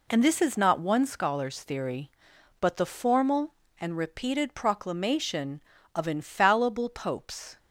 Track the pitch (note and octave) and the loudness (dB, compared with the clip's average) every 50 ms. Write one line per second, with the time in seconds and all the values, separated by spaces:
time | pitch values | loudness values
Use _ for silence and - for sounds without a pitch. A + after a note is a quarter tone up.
0 | _ _ A#3 A3+ A#3+ D#4 D#4+ - F4+ C#4 - G#3 G3 F#3 - - E3 F#3 G#3+ B3 | _ _ 4 6 6 4 4 4 0 0 2 2 4 4 4 2 2 0 2 2
1 | C4+ C4 - - F#3 D3 C#3+ C#3+ C3+ C3+ - - - - C#3+ C3+ C3+ C3 B2+ C3 | 2 0 -2 -4 -2 -2 0 -2 -4 -6 -6 -10 -8 -6 -6 -4 -4 -4 -4 -6
2 | C#3+ - _ _ _ - _ - _ _ _ _ - F3 - - F3+ - - - | -8 -12 _ _ _ -20 _ -20 _ _ _ _ 0 0 2 0 -2 -2 -2 -2
3 | - A#3+ A#3+ C4 C4+ C4+ C#4+ C#4+ D4 D#4 _ _ _ _ _ _ F3 E3+ E3+ E3 | 2 4 4 4 4 2 2 0 0 -4 _ _ _ _ _ _ -6 -6 -2 -4
4 | E3 D#3+ _ - - B3 C4+ D4 D4 C4+ _ - - A3 G3+ G#3 - F#3 F3 F3 | -4 -4 _ -6 -4 -2 0 -2 -2 -4 _ -2 0 0 0 0 -4 -6 -4 -4
5 | F#3+ A3 C#4+ D#4 - - - D#3 C#3 C#3 C#3+ D3 _ _ _ _ _ _ _ E3+ | -2 -2 -2 -2 -2 -4 -4 -4 -4 -6 -8 -10 _ _ _ _ _ _ _ -4
6 | D#3+ E3 D3+ D3+ D3+ - - - G3+ F#3+ G#3 A3+ A#3+ B3 G#3+ A#3+ A#3+ A#3+ - - | -2 -2 -4 -4 -6 -8 0 4 4 6 6 4 2 0 -2 -4 -6 -6 -8 -6
7 | - F#3 C3+ - - - - - - - - _ _ _ | -4 -4 -4 -4 -6 -12 -14 -14 -14 -16 -18 _ _ _